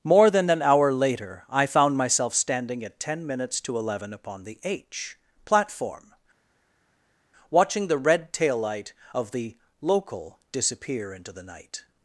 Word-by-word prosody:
More 205 +7 +8
than 190 -3 +2
an 165 -3 +3
hour 140 0 +6
later 120 -9 -2
I 140 +1 +2
found 140 0 +4
myself 125 -2 +2
standing 125 -1 0
at 105 - -13
ten 155 +2 -5
minutes 130 -4 -4
to 130 -3 -5
eleven 105 -2 -6
upon 100 -2 -14
the 110 0 -14
H, 195 +2 -7 0.3
platform, 210 -1 -1 1.4
watching 205 -3 +3
the 150 - +2
red 165 +4 +2
taillight 110 - -2 0.2
of 120 -5 -4
the 115 -2 -7 0.2
"local" 195 - -3
disappear 110 -9 -3
into 90 0 -16
the 95 -1 -16
night. 90 -1 -14
130 Hz, 145 wpm, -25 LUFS, 110-160 Hz, 1.4 s, More